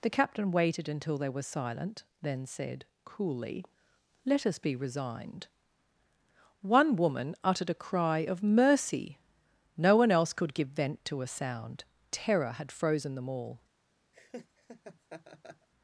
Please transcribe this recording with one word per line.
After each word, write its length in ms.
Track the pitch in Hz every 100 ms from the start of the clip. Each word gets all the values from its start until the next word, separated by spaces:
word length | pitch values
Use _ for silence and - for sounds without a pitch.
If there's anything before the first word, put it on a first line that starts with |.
The 80 | 233
captain 400 | - 269 - 202
waited 400 | 175 170 165 151
until 300 | 147 156 143
they 100 | 139
were 140 | 131
silent, 600 | 135 151 123 117 175 220 _ _
then 240 | 151 131 131
said 380 | - 135 131 - _
coolly; 580 | - - 190 127 117 - 180 _ _ _ _ _
"Let 220 | 262 277 220
us 100 | -
be 180 | 156
resigned." 720 | 127 135 135 131 113 - - - _ _ _ _ _ _ _ _ _ _ _
One 320 | 190 247 311
woman 400 | 190 170 127 135 -
uttered 260 | 190 185 -
a 140 | 170
cry 360 | - 185 165 160
of 220 | 160 180
"Mercy!" 760 | 208 214 262 285 - 143 - - _ _ _ _ _ -
No 180 | 175
one 140 | 214 240
else 240 | 170 160
could 220 | - 170
give 140 | - 135
vent 360 | 143 139 151
to 160 | - 143
a 60 | 127
sound. 560 | - 135 117 113 131 - _ _
Terror 440 | - - 196 123
had 180 | 120 135
frozen 420 | - 160 156 147
them 160 | 135 127
all. 320 | 131 117 120 _ _ _ _ _ _ _ 240 - _ _ 233 208 170 _ 165 - - - - _ _